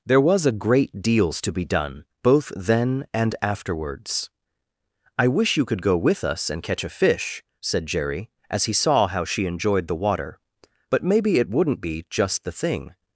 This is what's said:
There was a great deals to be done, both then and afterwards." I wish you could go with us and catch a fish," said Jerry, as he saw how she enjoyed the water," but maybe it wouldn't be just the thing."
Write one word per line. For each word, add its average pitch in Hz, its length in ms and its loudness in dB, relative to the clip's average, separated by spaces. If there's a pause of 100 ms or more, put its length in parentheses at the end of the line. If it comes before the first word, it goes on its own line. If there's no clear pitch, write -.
There 135 160 6
was 170 240 2
a 135 60 6
great 107 500 0
deals 104 400 2
to 101 100 -4
be 87 140 -2
done, 73 400 -4 (180)
both 143 320 4
then 117 580 0
and 113 280 0
afterwards." 80 880 -4 (880)
I 123 100 4
wish 175 300 2
you 139 80 2
could 98 160 -4
go 95 140 4
with 113 280 0
us 76 260 -4
and 80 140 -6
catch - 200 -4
a 82 60 -8
fish," - 540 -2 (160)
said 85 260 -4
Jerry, 78 440 -4 (200)
as - 160 -2
he 110 80 -4
saw 127 340 2
how 90 180 -2
she - 200 -2
enjoyed 90 420 0
the 85 80 -2
water," 87 440 -4 (500)
but - 140 2
maybe 202 340 2
it 120 120 2
wouldn't 135 320 0
be 80 280 -6
just - 340 -2
the 87 80 -6
thing." 80 440 -6 (200)